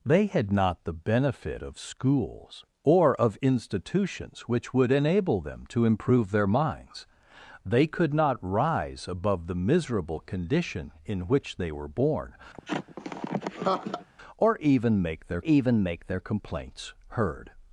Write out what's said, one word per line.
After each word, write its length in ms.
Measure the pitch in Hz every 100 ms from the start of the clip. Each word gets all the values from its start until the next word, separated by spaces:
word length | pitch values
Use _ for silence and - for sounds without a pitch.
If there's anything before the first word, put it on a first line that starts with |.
They 220 | 117 165
had 260 | 208 170 101
not 320 | 101 95 90
the 100 | -
benefit 680 | 80 104 117 139 - - 60
of 160 | 71 -
schools, 840 | - - 131 139 82 55 - - _ _
or 320 | 135 180 156 -
of 220 | 117 98
institutions 1000 | 135 127 - 98 - 180 196 - - - -
which 260 | 120 -
would 180 | 127 123
enable 500 | 139 147 196 180 101
them 240 | 73 62 -
to 160 | 120
improve 480 | 117 110 - 123 101
their 160 | 104 101
minds. 580 | 117 156 73 65 - - _ _ - - - 95
They 200 | 120 156
could 280 | - 165
not 240 | 151 151 117
rise 680 | 90 101 151 139 73 67 -
above 380 | 90 104 95 82
the 80 | 87
miserable 640 | 95 170 151 113 82 78
condition 720 | - 92 85 160 170 92 73 -
in 240 | - 95 87
which 300 | 139 - -
they 140 | 87
were 180 | 73 73
born, 440 | 73 143 123 65 - - - - - - - - - - - - - 190 185 208 - - - - -
or 200 | 226 214
even 440 | 151 131 113 104
make 240 | 85 80 -
their 160 | 87
even 420 | 160 147 127 117
make 220 | 92 85 -
their 140 | 92
complaints 720 | - 107 - 76 65 - - - -
heard. 440 | - 101 - - - -